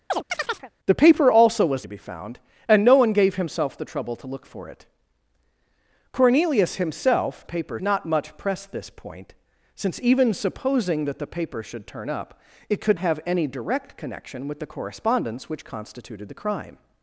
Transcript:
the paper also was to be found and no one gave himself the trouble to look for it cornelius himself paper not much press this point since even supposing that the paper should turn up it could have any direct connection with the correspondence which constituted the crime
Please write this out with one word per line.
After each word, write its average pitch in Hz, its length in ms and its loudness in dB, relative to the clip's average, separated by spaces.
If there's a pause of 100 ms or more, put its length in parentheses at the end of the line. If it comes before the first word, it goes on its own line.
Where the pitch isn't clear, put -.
(840)
the 190 80 2
paper 302 360 6
also 226 360 6
was 135 200 -2
to - 80 -14
be 101 80 -10
found 98 420 -12 (280)
and 208 160 6
no 247 120 10
one 240 160 4
gave 196 240 4
himself 165 400 -2
the 147 100 -6
trouble 120 300 -6
to 131 120 -14
look 131 180 -10
for 90 220 -12
it - 180 -18 (1300)
cornelius 254 640 4
himself 160 720 -2
paper 160 380 -6
not 202 240 -2
much 160 300 -2
press - 300 -6
this - 240 -10
point 90 440 -16 (420)
since - 260 -4
even 247 320 4
supposing 180 720 -2
that 139 140 -6
the 143 80 -6
paper 160 340 -8
should 110 240 -12
turn 120 240 -10
up - 300 -8 (280)
it - 140 -2
could 196 180 0
have 160 260 0
any 175 220 0
direct 127 500 -6
connection 131 520 -10
with 147 100 -8
the 147 80 -8
correspondence 135 840 -4
which 156 160 -8
constituted 107 640 -12
the - 60 -16
crime 123 440 -8 (240)